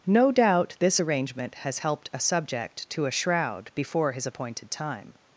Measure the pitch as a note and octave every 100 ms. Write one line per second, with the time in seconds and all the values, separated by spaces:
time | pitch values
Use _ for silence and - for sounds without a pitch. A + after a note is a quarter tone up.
0 | - G#3+ C4 B3+ A3+ F3 - - F3+ -
1 | D#3+ C#3+ C3 B2+ B2 - C#3+ - D#3 D3
2 | - D3 - F3 D3+ A#2+ G#2 - - -
3 | D3 - F3+ E3+ C#3 F#2+ G#2+ - C#3 E3+
4 | D3+ B2+ B2+ - B2 A#2 G#2+ - D3+ A2+
5 | F2+ - _